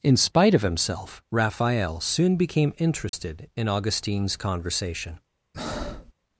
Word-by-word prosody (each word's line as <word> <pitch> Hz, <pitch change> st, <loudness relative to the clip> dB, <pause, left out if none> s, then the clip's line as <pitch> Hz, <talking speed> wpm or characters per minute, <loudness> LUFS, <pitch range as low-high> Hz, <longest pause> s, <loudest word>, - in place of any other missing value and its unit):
In 135 Hz, -4 st, +6 dB
spite 200 Hz, -, +6 dB
of -, -, +3 dB
himself, 85 Hz, -3 st, -2 dB
Raphael 110 Hz, -5 st, 0 dB
soon 160 Hz, -, +2 dB
became 155 Hz, -4 st, +1 dB
interested 160 Hz, -, -4 dB
in 115 Hz, -2 st, -2 dB
Augustine's 100 Hz, -1 st, -1 dB
conversation. 90 Hz, -2 st, -4 dB
105 Hz, 105 wpm, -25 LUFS, 90-145 Hz, -, In